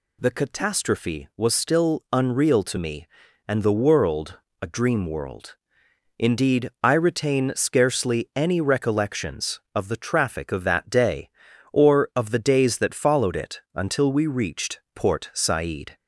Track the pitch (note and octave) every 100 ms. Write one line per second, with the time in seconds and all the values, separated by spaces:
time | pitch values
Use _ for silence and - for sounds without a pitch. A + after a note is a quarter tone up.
0 | _ _ B2 - C#3 - G3 G3 - G2+
1 | F2+ D#2 C#2 - A2+ - - D#3+ E3 D#3+
2 | _ B2+ B2+ B2 D#3 A#2 F#2 F#2 E2 D2
3 | - _ _ _ - G#2+ G#2 G#2 C#3 D#3
4 | F#2 D#2 D#2 - _ _ F2+ A2+ B2 A#2
5 | F2 D#2 C#2 A#1 - - _ _ _ _
6 | _ - A#2 A#2+ C3+ B2+ - _ A#2+ D3+
7 | E3+ F3 D3+ C#3 C3 - - C3 B2+ -
8 | B2+ A#2+ - C3+ E3 F3 C#3+ C3 A#2+ G#2+
9 | G2+ - D#2+ C2+ - - _ G#2 G2 A2+
10 | - E3 C3 - C#2 F#2+ F#2 F2 - B2
11 | A#2 C#2+ - _ - - _ - D3 C#3+
12 | - - G#2+ A#2 A2 C3+ C3 - G#2 -
13 | D3 D3 G2 D#2 - - _ - F#2+ -
14 | C#3+ C#3 D#3 B2+ F#2+ - - - _ -
15 | G#2 D#2+ - - - E2 E2+ D2+ - -